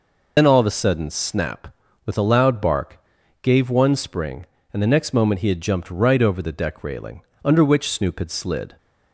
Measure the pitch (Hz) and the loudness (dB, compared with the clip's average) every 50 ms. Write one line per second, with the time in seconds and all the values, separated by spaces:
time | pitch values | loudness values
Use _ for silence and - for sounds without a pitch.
0 | _ _ _ _ _ _ _ 151 151 143 135 127 113 104 - - - 104 87 78 | _ _ _ _ _ _ _ 4 6 6 6 6 4 2 -2 0 0 0 0 0
1 | 80 76 - - - - - 104 85 65 50 _ - - - _ _ _ _ _ | -4 -8 -6 -8 -8 -4 -2 -2 -2 -2 -6 _ -16 -20 -20 _ _ _ _ _
2 | _ - 98 - 101 107 117 123 131 131 123 104 101 85 76 67 - _ - _ | _ -6 -2 -2 2 2 4 4 4 2 0 0 0 0 0 0 -4 _ -16 _
3 | _ _ _ _ _ _ _ _ - 127 127 131 131 123 123 123 131 139 143 135 | _ _ _ _ _ _ _ _ 0 2 2 2 2 2 2 2 4 2 2 0
4 | - - - 92 80 71 65 71 90 _ _ _ _ _ - 104 104 107 139 156 | -4 -8 -6 -6 -6 -6 -8 -12 -16 _ _ _ _ _ -4 -2 2 2 2 2
5 | - - - 120 110 107 104 87 98 104 95 85 85 - 98 90 85 - 90 87 | 0 0 0 2 2 2 0 0 0 -2 -2 -2 -2 -4 -4 -4 -4 -8 -4 0
6 | 110 127 135 131 120 104 92 90 82 80 76 - 85 78 - - - 73 67 58 | 2 2 4 4 2 2 0 -2 -6 -6 -4 -4 -6 -6 -6 -8 -10 -10 -8 -8
7 | 53 55 57 - _ _ _ _ - 143 156 165 156 139 147 147 - - - - | -10 -14 -16 -16 _ _ _ _ -2 0 2 2 4 4 2 0 0 -6 -4 -2
8 | 101 90 - - 87 80 - - - 92 80 64 50 50 - _ _ _ _ _ | -2 -2 -2 -4 -8 -8 -8 -10 -6 -6 -6 -6 -6 -10 -16 _ _ _ _ _
9 | _ _ | _ _